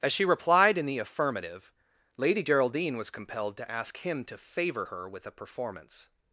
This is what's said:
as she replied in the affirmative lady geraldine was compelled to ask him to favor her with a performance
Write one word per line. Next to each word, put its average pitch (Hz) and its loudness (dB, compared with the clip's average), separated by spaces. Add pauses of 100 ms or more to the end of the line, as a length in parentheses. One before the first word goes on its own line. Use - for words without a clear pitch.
as 135 2
she 202 0
replied 185 6
in 156 0
the 135 -2
affirmative 101 -4 (460)
lady 170 2
geraldine 139 2
was 110 -6
compelled 104 -8
to 117 -10
ask 117 -8
him 156 -6
to 110 -14
favor 151 -4
her 90 -10
with 95 -12
a 104 -10
performance 101 -12 (240)